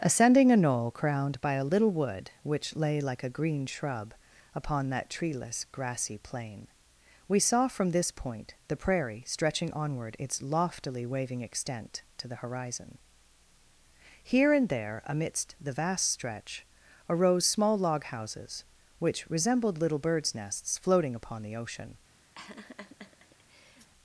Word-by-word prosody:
Ascending 250 +8 +9
a 240 - +9
knoll 130 - +4
crowned 140 +1 -1
by 145 -1 0
a 135 0 0
little 205 +10 +4
wood 135 - -3
which 150 -1 -3
lay 150 -1 0
like 135 -3 -4
a 130 - -3
green 145 +1 -2
shrub 120 -6 -6 0.4
upon 140 -3 -2
that 130 -1 -4
treeless, 125 -8 -4
grassy 125 -5 -4
plain, 110 -1 -11 0.6
we 200 +2 +4
saw 245 +5 +5
from 200 -8 -1
this 175 0 +2
point 115 -5 -11
the 150 - -2
prairie 145 - -1
stretching 160 0 -1
onward 135 -8 -5
its 135 -2 -4
loftily 145 -5 -2
waving 130 -1 -4
extent 115 - -6
to 125 - -9
the 120 - -9
horizon. 125 +1 -8 1.3
Here 275 +4 +6
and 265 -6 +4
there 110 -4 -4
amidst 155 +2 -3
the 145 -4 -6
vast 170 +6 +1
stretch 110 -6 -5 0.4
arose 180 0 +4
small 215 +2 +5
log 160 -7 0
houses, 110 -3 -9 0.4
which - - -1
resembled 210 +2 +2
little 160 -2 +1
birds' 160 +1 0
nests 100 -2 -3
floating 180 -10 +3
upon 115 0 -11
the 105 +1 -10
ocean. 115 0 -10
145 Hz, 135 wpm, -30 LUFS, 120-175 Hz, 1.3 s, Ascending